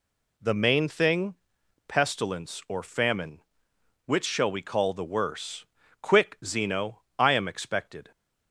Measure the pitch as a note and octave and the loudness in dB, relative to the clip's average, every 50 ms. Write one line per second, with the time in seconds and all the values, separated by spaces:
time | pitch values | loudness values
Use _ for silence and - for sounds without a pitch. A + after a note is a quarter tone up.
0 | _ _ _ _ _ _ _ _ - A2+ G#2+ G#2 G#2+ A#2 C3 D3 D#3 D3 - - | _ _ _ _ _ _ _ _ -2 0 0 2 4 4 4 2 0 -2 0 2
1 | E3 D#3+ E3+ F3 F#3 G3+ F#3+ _ _ _ _ _ _ _ _ _ _ - - C#3+ | 2 2 2 2 -2 -6 -8 _ _ _ _ _ _ _ _ _ _ 0 2 2
2 | C#3+ - - - A#2 G2 F#2 E2+ E2 - - - - - G2 F2+ E2+ - - - | 2 2 0 -4 -4 -4 -4 -6 -8 -10 -14 -14 -10 -8 -8 -8 -8 -6 -2 0
3 | A#2 A#2+ A2+ F#2+ E2+ D#2+ D2+ D#2+ _ _ _ _ _ _ _ _ _ _ _ _ | 0 2 0 -2 -4 -8 -12 -18 _ _ _ _ _ _ _ _ _ _ _ _
4 | _ - C#3 E3+ - - - - C3 G#2 F#2+ G2 - - - G#2+ G2 F#2+ F#2+ F#2+ | _ -2 0 0 0 -2 0 0 0 0 0 -4 -8 -2 0 0 0 0 0 -4
5 | F2+ D#2+ F#2 A2 G2+ D#2+ D2+ - - - - - - _ _ _ _ _ _ _ | -6 -4 -2 -2 -2 -2 -4 -10 -12 -12 -14 -16 -18 _ _ _ _ _ _ _
6 | - - F#3+ G#3+ F#3 - - _ - G2+ G2 A2+ G#2+ G2 F#2+ F#2+ G#2 G#2+ B2 _ | 0 4 6 6 6 4 -8 _ -10 -6 -4 -2 -2 0 -2 -2 -4 -6 -8 _
7 | _ _ _ - B2 C#3 C#3 A#2 G2 F#2 - - - - G#2+ G2 - _ - D#2 | _ _ _ 2 4 4 4 4 0 -2 -8 -10 -8 -4 -4 -4 -4 _ -16 -16
8 | - - _ _ _ _ _ _ _ _ | -16 -18 _ _ _ _ _ _ _ _